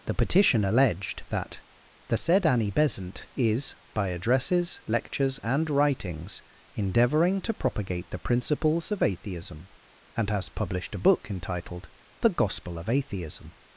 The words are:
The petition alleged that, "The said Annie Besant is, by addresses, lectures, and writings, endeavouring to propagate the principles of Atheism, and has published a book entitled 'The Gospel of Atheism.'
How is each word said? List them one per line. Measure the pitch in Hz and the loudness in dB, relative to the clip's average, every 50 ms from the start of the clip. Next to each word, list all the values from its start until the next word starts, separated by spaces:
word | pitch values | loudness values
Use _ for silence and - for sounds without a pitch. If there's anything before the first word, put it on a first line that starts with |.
| _ | _
The | - 104 | -2 2
petition | - 113 - - 185 208 - - 110 101 | 2 2 4 4 4 4 4 2 2 2
alleged | 98 104 123 135 117 85 92 - - - - - - | 4 4 4 4 4 2 -2 -6 -8 -8 -10 -6 -4
that, | - 95 87 - - - - _ - - - - - - - | -4 -4 -4 -6 -12 -18 -18 _ -20 -20 -20 -20 -20 -20 -4
"The | - 117 | -2 -2
said | 110 - - 170 202 180 | 0 2 2 2 2 4
Annie | 156 127 117 110 101 | 2 2 2 0 0
Besant | 98 - 156 143 - - 92 90 - - - - - | 2 2 2 2 0 -2 -4 -8 -10 -12 -16 -10 -4
is, | - 123 110 107 127 139 - - - - - - | 0 2 2 2 2 0 -4 -4 -8 -20 -8 -4
by | 107 98 95 | -2 -2 -2
addresses, | 90 87 90 113 127 131 - - 180 180 175 - - - - | -2 -2 0 2 2 2 2 2 2 2 2 0 -2 -4 -4
lectures, | - 110 117 - - - - 139 135 135 - - | -2 -2 -2 -2 -4 -2 -2 0 0 -2 -4 -2
and | 110 127 147 165 156 | -2 0 0 0 0
writings, | 147 139 147 147 139 - - 90 78 78 82 92 - - - - - - - - - | 2 2 2 2 0 -2 -4 -6 -6 -6 -6 -6 -6 -6 -8 -14 -20 -20 -20 -10 -4
endeavouring | - 101 95 90 117 120 127 147 156 170 180 196 196 | -2 -2 2 4 4 4 4 4 2 2 2 0 -2
to | - - 214 | -2 -4 -4
propagate | - - 127 - - 98 - 92 87 85 - | 0 -2 -2 0 0 -2 -2 -4 -4 -4 -6
the | - | -8
principles | - - - 120 123 - - 151 - - 156 156 170 - - | -8 0 0 0 0 2 0 -2 2 2 0 0 0 0 -2
of | 208 185 | -2 0
Atheism, | 226 226 190 - - 104 92 85 85 - 80 76 85 - - - _ - - - _ - - | 0 0 0 -2 -6 -6 -6 -6 -6 -8 -10 -12 -14 -16 -20 -20 _ -20 -20 -20 _ -8 -4
and | - 110 - | -2 -2 0
has | 107 98 92 - | 0 -2 -2 -2
published | - - 107 92 95 90 - - - | -2 -2 -2 0 0 -4 -4 -4 -8
a | 92 | 2
book | 101 185 180 - - - | 4 4 4 4 0 -6
entitled | 101 90 - - 90 90 - - 87 87 - - - - - - - - | -6 -4 -4 -4 -4 -4 -4 -6 -10 -10 -10 -14 -20 -20 -20 -20 -10 0
'The | - 226 | 0 0
Gospel | 175 - 113 98 - - - 90 87 | 2 2 2 2 0 -2 -4 -6 -8
of | 82 87 | -6 -2
Atheism.' | 104 123 143 135 - - 92 85 76 - - 78 80 - - - - - | 0 0 -2 -2 -2 -6 -6 -4 -6 -8 -10 -10 -14 -18 -20 -20 -20 -20